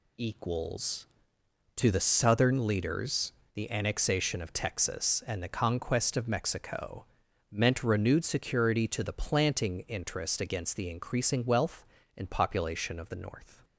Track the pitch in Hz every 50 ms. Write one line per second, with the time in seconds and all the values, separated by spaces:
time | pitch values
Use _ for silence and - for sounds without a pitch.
0 | _ _ _ - 120 113 101 _ - 90 85 82 82 82 - - - - - -
1 | - _ _ _ _ _ _ _ _ _ _ _ _ _ _ - - 117 92 90
2 | - - - - - 117 117 120 131 127 131 135 117 107 104 92 85 82 85 95
3 | 110 143 - - - - _ _ _ _ _ 104 107 - 107 104 104 104 107 -
4 | - - 98 92 - - - 92 85 82 - - - - - - - - - -
5 | - - - - - - 110 95 87 - - - 123 117 120 123 - - 135 120
6 | - - - 131 117 120 110 90 - - - - - - - - - - - -
7 | - _ _ _ _ _ _ _ _ _ 104 101 113 123 127 - - 117 107 104
8 | 104 117 139 165 165 - - 143 - - - 123 117 113 110 113 113 - - -
9 | 98 - - - - - 151 147 151 151 139 - 120 101 90 92 - - 117 98
10 | 85 - - 90 82 - - - 98 87 95 90 85 - - - 95 87 82 87
11 | - - - 123 123 - 143 127 117 123 120 120 147 170 - - - - _ _
12 | _ _ _ - 98 - - - 92 - - 98 85 80 82 - - - - 85
13 | 82 - - 92 90 95 - - - - - - _ _ _